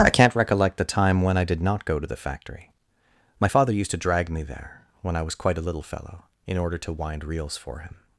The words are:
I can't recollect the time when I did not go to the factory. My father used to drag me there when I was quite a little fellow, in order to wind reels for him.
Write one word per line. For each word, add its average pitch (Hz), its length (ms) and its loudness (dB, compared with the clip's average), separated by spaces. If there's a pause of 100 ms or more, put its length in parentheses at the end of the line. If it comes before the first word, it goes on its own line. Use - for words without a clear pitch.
I - 40 8
can't 123 260 8
recollect 98 420 2
the 90 80 2
time 95 360 4
when 92 160 2
I 92 60 2
did 87 180 -2
not 98 240 0
go 78 140 -2
to 73 80 -6
the - 80 -6
factory. - 560 -12 (680)
My 101 80 2
father 127 280 4
used 101 180 -2
to 87 60 -4
drag 87 320 0
me 80 140 -4
there 67 400 -14 (180)
when 87 140 -4
I 82 60 0
was 80 140 -6
quite 90 220 0
a 80 60 -6
little 80 180 -4
fellow, - 420 -14 (220)
in 95 120 -2
order 87 200 -2
to - 160 -8
wind 78 300 -6
reels 78 340 -6
for 62 220 -12
him. 80 200 -18 (200)